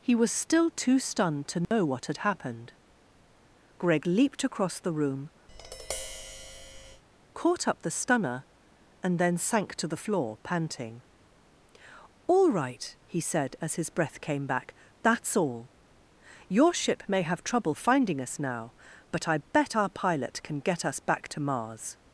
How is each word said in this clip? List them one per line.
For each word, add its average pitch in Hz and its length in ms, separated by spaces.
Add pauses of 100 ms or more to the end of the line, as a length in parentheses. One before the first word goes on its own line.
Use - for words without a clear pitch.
He 247 120
was 226 160
still 330 400
too - 260
stunned 160 520
to - 100
know 190 260
what 131 220
had - 180
happened. 123 480 (1040)
Greg 170 300
leaped 220 360
across - 360
the 175 140
room, 143 360 (2000)
caught - 340
up - 140
the 165 100
stunner, 139 540 (580)
and 180 160
then 175 160
sank 190 400
to - 120
the 156 120
floor 143 440
panting. 139 600 (1200)
"All 370 260
right," 147 540
he - 140
said 147 400
as 160 160
his 165 140
breath - 320
came 143 260
back, 131 260 (300)
"that's - 320
all. 127 340 (760)
Your 294 260
ship - 320
may 190 180
have 170 200
trouble 165 320
finding 233 460
us - 180
now... 120 340 (380)
but - 160
I 156 120
bet - 380
our 208 140
pilot 156 540
can 147 180
get - 240
us 147 140
back - 300
to - 120
Mars." 117 560 (160)